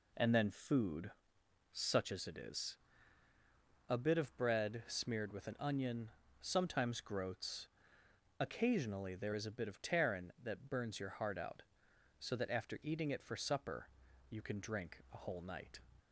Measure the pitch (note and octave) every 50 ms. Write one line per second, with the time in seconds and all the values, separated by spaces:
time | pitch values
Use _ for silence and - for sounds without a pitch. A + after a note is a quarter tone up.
0 | _ _ _ - A#2 A#2 A#2 A2+ G#2+ G2+ - - - - D3 C3+ A2 F2+ D2+ D#2
1 | F2+ G#2 - _ _ _ _ _ _ _ _ _ _ _ - - - - - A#2+
2 | - - G2+ F2+ - - D#2+ - A#1+ A1 - - - - - _ - _ _ -
3 | - - - - _ _ _ _ _ - _ - _ _ - _ _ - B2+ A#2+
4 | B2 D3+ E3 E3 D3 - - - B2 A#2+ A2+ A2 G#2+ G#2+ A2 A#2 - - - -
5 | - B2+ A#2 A2 G#2+ G2+ G2+ G2 - A2 G#2 - C#3 C#3+ C#3+ C#3 C3 B2+ A#2 A#2
6 | A2+ A2 - - - - - - - - - F#3 F#3 F3 - D3 B2 A#2+ A#2 -
7 | - - G#2+ G2 F#2 F#2+ F#2 _ - - - - - - _ _ - - - -
8 | - - - _ _ _ _ _ C#3 - - - A3+ B3 B3 F#3+ B2+ G#2+ G2 F#2+
9 | G2 F#2+ F#2 F#2 G2+ G#2 G#2 G#2+ G#2 A2 G#2+ - A#2 G#2+ F#2+ - - - F3 E3+
10 | D#3 B2 G2+ F2+ F2+ F2+ - - B2 A#2 G2+ F#2 B2+ C3+ C#3 B2+ A#2+ A2+ G#2 -
11 | G2 F#2+ - - A2 G#2 G2 F2+ - - - - - _ _ _ _ - _ _
12 | _ - _ _ - - B2+ A2+ A#2+ - A#2+ A#2 - - A2 - - D3+ D#3+ D#3
13 | D#3+ D3 C3 - - - A#2 - - - D3+ C3+ - F#2+ D2 A#1+ - - - -
14 | - - - - - - A#2 G#2+ - - G#2 G2+ - - A2 G2+ F2 E2 - -
15 | - - - G#2+ - - F#2 F2 E2+ F#2 F2+ D2+ - - - - - - - -
16 | - _